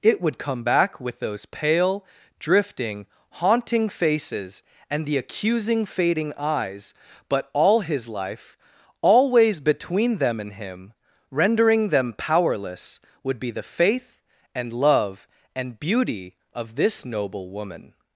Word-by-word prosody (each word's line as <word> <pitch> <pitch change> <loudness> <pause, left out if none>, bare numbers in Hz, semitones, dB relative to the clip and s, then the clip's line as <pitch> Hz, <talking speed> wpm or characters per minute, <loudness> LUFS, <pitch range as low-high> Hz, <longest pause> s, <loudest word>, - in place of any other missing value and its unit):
It 220 -2 +4
would 160 -3 -1
come 130 -4 -5
back 140 - +3
with 125 -2 -7
those 105 -1 -6
pale, 180 +6 +1 0.3
drifting, 125 - 0 0.3
haunting 225 +3 +2
faces 150 - -2 0.3
and 150 +2 -2
the 145 -1 0
accusing 225 - 0
fading 170 -6 -1
eyes, 145 -10 -3 0.4
but 135 0 0
all 195 +10 +5
his 145 - -3
life, 100 -4 -8 0.4
always 230 - +6
between 190 - +1
them 115 - 0
and 105 -1 -8
him, 95 0 -12 0.4
rendering 220 +7 +4
them 125 -7 +2
powerless, 100 - -1 0.2
would 135 -3 -3
be 125 -2 -4
the - - -7
faith 210 +9 0 0.3
and 120 -2 -5
love 120 -7 +2 0.3
and 125 -4 -6
beauty 150 - -1 0.2
of 115 -1 -8
this 205 - +2
noble 100 -5 -5
woman. 100 0 -10
145 Hz, 130 wpm, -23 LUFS, -, 0.4 s, always